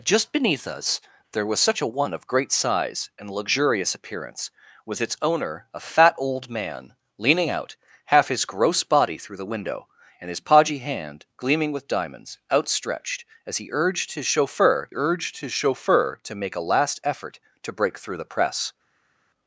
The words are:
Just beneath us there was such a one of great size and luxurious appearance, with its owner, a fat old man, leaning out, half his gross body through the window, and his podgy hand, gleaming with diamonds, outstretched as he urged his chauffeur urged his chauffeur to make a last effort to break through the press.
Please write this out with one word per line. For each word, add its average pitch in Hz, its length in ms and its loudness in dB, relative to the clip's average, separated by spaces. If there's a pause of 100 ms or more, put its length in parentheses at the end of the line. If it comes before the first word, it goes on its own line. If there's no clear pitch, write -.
Just - 280 2
beneath 220 340 0
us 73 340 -4 (320)
there 107 140 -2
was 107 140 0
such - 200 2
a 151 60 0
one 123 260 -2
of 82 140 -6
great 135 260 0
size 87 680 -2
and 104 100 -12
luxurious 104 640 0
appearance, 71 560 -10 (340)
with 104 160 -6
its 117 220 -2
owner, 120 540 -2
a - 40 -8
fat 165 380 6
old 131 320 -2
man, 82 460 -6 (240)
leaning 147 320 2
out, 82 240 -6 (300)
half 147 240 4
his 123 140 -2
gross 123 380 2
body 139 380 2
through - 180 -14
the 95 80 -6
window, 95 420 -6 (320)
and 90 100 -10
his 87 100 -6
podgy 151 400 6
hand, 87 480 -8 (100)
gleaming 151 340 0
with 143 160 -6
diamonds, 76 520 -4 (120)
outstretched - 760 -2 (200)
as - 120 -6
he 104 140 -8
urged 175 420 -2
his 139 120 -6
chauffeur 139 680 2
urged 165 440 -2
his 135 120 -8
chauffeur 127 720 2
to 110 100 -10
make 98 220 -6
a 85 100 -4
last 127 380 2
effort 135 340 -6 (240)
to - 80 -8
break 101 260 0
through 98 200 -8
the 80 80 -6
press. - 480 -2 (720)